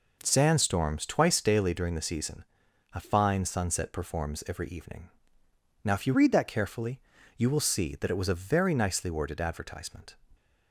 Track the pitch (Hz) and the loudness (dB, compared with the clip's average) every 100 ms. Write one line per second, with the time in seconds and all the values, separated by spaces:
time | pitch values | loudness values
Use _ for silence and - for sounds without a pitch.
0 | _ _ - 131 151 160 - 87 78 78 | _ _ 0 4 4 4 2 0 0 -2
1 | - - 170 - - 107 95 - 87 82 | -4 2 4 4 2 2 2 0 -2 -2
2 | - 78 - 78 - _ _ _ _ - | -4 -6 -6 -12 -20 _ _ _ _ -14
3 | - 104 101 98 92 92 87 85 82 - | 0 4 4 2 0 -2 -2 -2 -4 -6
4 | 85 85 73 76 - 90 87 85 - - | -6 -4 -4 -6 -8 -6 -6 -8 -12 -16
5 | 85 _ _ _ _ _ _ _ 107 98 | -16 _ _ _ _ _ _ _ -2 0
6 | 131 131 285 196 123 117 98 - 117 131 | 2 4 6 4 2 -2 -2 -4 -6 -8
7 | _ _ - - 120 147 - - 78 69 | _ _ -20 0 2 2 0 0 -2 -2
8 | 95 95 92 87 95 165 190 139 98 - | -2 0 0 -2 0 2 2 2 0 -2
9 | 90 78 73 76 85 - - - - - | -4 -4 -4 -2 -4 -4 -12 -12 -14 -14
10 | - - _ - _ _ _ | -20 -20 _ -20 _ _ _